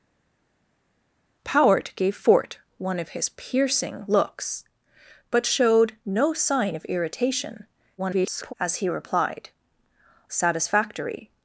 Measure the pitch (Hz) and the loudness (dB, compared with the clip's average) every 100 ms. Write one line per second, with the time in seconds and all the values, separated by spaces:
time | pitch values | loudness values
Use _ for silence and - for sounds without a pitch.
0 | _ _ _ _ _ _ _ _ _ _ | _ _ _ _ _ _ _ _ _ _
1 | _ _ _ _ - 277 262 190 - - | _ _ _ _ -2 4 4 4 0 -2
2 | 190 - - 196 - - _ _ 185 180 | -2 2 4 4 4 -16 _ _ -6 -6
3 | 165 170 - - - 254 269 - - - | -6 -6 -8 -8 -4 0 0 0 -4 -8
4 | 202 202 - - - - _ _ _ _ | 0 2 2 -6 -8 -8 _ _ _ _
5 | - - _ 240 233 - 233 226 226 - | -20 -20 _ -2 0 2 4 6 4 0
6 | 202 196 302 311 - 277 226 156 - 180 | -4 0 0 0 0 0 0 -4 -4 -4
7 | 165 - 262 262 - - - _ _ - | -4 -2 -2 -2 -8 -14 -20 _ _ -6
8 | 185 190 185 - - - 180 - 180 160 | -2 0 -2 -4 -10 -6 -4 -2 -2 -4
9 | - 180 156 - - _ _ _ _ _ | -2 -2 -2 -6 -16 _ _ _ _ _
10 | _ _ _ - 175 165 - 208 220 - | _ _ _ -2 0 0 0 0 0 -6
11 | 143 - 208 _ | -8 -8 -14 _